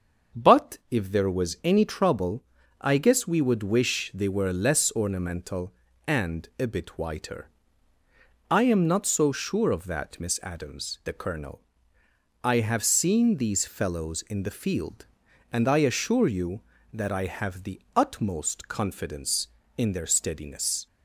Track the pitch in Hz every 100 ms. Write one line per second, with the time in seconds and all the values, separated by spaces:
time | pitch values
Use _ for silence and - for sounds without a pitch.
0 | _ _ _ 120 131 269 - - _ 120
1 | 95 101 98 90 87 85 165 202 208 -
2 | 185 113 90 110 _ _ _ _ 135 143
3 | 226 254 - 170 127 113 101 117 123 -
4 | - 95 98 98 95 90 117 151 - 117
5 | 104 92 87 90 - 92 90 _ _ _
6 | - 143 87 82 - - 127 98 - -
7 | 80 78 - - - _ _ _ _ _
8 | _ _ _ _ _ 190 254 208 165 196
9 | - - 151 135 - 202 202 90 90 80
10 | - - 85 - 92 85 73 73 - -
11 | - - 98 80 71 - _ _ _ _
12 | _ _ _ _ 123 120 107 113 - -
13 | 165 226 233 175 113 98 - - 98 85
14 | 80 82 - 101 95 - 196 143 78 -
15 | - _ _ _ _ 117 117 147 139 -
16 | - 240 190 92 87 101 _ _ _ 107
17 | 101 95 95 - 101 92 98 92 _ -
18 | 285 - 107 80 - - - - 98 -
19 | 85 73 67 - - _ _ - 113 90
20 | 80 - 92 78 73 - - - - _